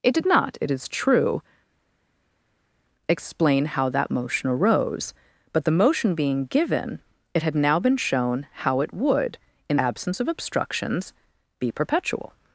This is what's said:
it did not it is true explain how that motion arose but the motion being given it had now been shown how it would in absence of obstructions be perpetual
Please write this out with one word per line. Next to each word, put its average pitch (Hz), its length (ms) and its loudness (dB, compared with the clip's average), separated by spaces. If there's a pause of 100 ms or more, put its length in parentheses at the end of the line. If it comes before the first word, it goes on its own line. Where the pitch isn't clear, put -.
it 262 100 4
did 311 120 0
not - 360 2
it 143 100 -2
is 135 160 -4
true 143 540 2 (1700)
explain 147 580 2
how 135 240 0
that 135 200 -2
motion 123 380 -2
arose 139 680 0 (380)
but - 120 0
the 156 60 2
motion 190 440 2
being 139 320 0
given 240 540 -2 (340)
it 156 80 0
had 156 120 -2
now 147 240 4
been 254 180 2
shown 123 560 -2
how 131 280 -2
it - 120 -2
would 175 460 0 (300)
in - 100 2
absence 127 420 -2
of 247 80 -2
obstructions - 840 -4 (460)
be 123 140 -2
perpetual - 640 -4 (200)